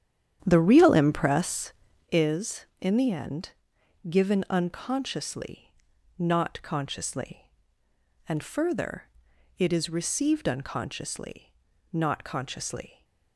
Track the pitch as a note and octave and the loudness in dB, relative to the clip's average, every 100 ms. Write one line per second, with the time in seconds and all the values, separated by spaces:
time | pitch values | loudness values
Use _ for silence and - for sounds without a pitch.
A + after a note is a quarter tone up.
0 | _ _ _ _ - E3+ E3+ C#4 F4 E3 | _ _ _ _ 4 6 8 10 10 8
1 | C#3+ - C#3+ C#3+ - - - _ _ _ | 4 2 0 0 -2 -6 -10 _ _ _
2 | _ F3 D3+ D#3+ A3+ - - _ F#3 A3 | _ 0 2 -2 -6 -12 -16 _ -2 0
3 | C4 E3 - D3 - _ _ _ _ _ | 0 -2 -6 -8 -10 _ _ _ _ _
4 | F3 F3+ F#3+ G3+ - F3+ F3 - - C4+ | 0 2 2 0 0 -2 -2 -6 -6 -4
5 | C4 D#3 - - - - _ _ _ _ | -4 -8 -8 -10 -12 -14 _ _ _ _
6 | _ - E3+ E3+ E3 - - D3+ C#3 - | _ -4 0 0 0 -8 -8 -6 -6 -8
7 | - C3+ - - _ _ _ _ _ _ | -8 -8 -10 -14 _ _ _ _ _ _
8 | _ _ - D#3 - - E4+ C4 - - | _ _ -6 -6 -4 -2 -2 -2 -6 -8
9 | - - _ _ _ _ F3 E3+ E3 E3 | -16 -20 _ _ _ _ 0 0 -2 -6
10 | - - C#4+ D4+ E3 C3 C3+ B2+ - - | -4 -2 0 0 0 -4 -6 -8 -8 -8
11 | - - - - _ _ _ _ _ E3 | -10 -10 -12 -16 _ _ _ _ _ -2
12 | D#3 B2+ - C#3 C3 - - A#2+ - _ | -2 -2 -6 -8 -8 -10 -10 -10 -12 _
13 | _ _ _ | _ _ _